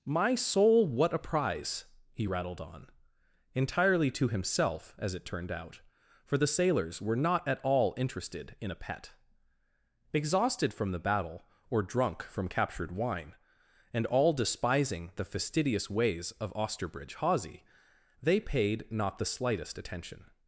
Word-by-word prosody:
"My 170 - +3
soul 225 -2 +6
what 155 +6 +2
a 165 - +1
prize!" - - -2 0.3
he 110 - -4
rattled 90 -3 -4
on, - - -14 0.6
entirely 165 +4 +4
to 130 0 +1
himself 95 -5 -1
as 105 -3 -3
it 90 - -9
turned 90 0 -7
out, 85 -2 -8 0.4
for 140 - 0
the 150 +1 +3
sailors 150 - +2
were 110 +3 0
not 170 +5 +2
at 135 -2 0
all 135 -1 +4
interested 130 0 -5
in - - -5
a - - -10
pet. - - -10 1.0
Exhausted 190 - +2
from 100 -4 -3
the 85 -3 -6
battle 95 -3 -1 0.3
or 110 -5 +2
drunk 120 +5 -1
from 100 -2 -5
captured 90 - -2
wine, 100 -7 -4 0.6
and 115 -1 0
all 135 +8 +5
despising 120 - +1
the - - -4
fastidious 135 -10 0
ways 100 -5 0
of 110 -4 -7
Osterbridge 110 0 -5
Hawsey, - - -1 0.6
they 170 +8 +5
paid 110 - -1
not 105 -3 -2
the - - -3
slightest - - -2
attention. - - -11
120 Hz, 145 wpm, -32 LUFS, 100-155 Hz, 1.0 s, soul